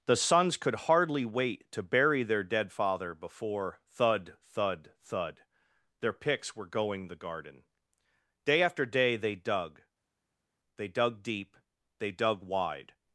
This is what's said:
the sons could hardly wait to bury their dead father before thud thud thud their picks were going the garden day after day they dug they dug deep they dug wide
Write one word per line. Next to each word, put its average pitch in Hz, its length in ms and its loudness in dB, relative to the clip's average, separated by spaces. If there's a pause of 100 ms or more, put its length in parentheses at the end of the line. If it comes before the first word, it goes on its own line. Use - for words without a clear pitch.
the 123 100 6
sons 175 420 4
could 123 180 0
hardly 156 500 2
wait 117 460 -4
to 107 120 -6
bury 131 400 2
their 107 200 0
dead 104 280 -2
father 92 420 -2
before 95 760 -8
thud 107 540 0
thud 95 580 -4
thud 87 440 -6 (560)
their 110 140 -2
picks - 420 -4
were 107 100 -12
going 98 420 -4
the 85 80 -14
garden 78 480 -12 (800)
day 156 200 4
after 170 240 0
day 123 280 2
they 104 200 -2
dug 90 480 -4 (920)
they 107 120 -6
dug 120 340 0
deep 101 340 -8 (440)
they 104 100 -4
dug 107 320 0
wide 90 540 -6 (180)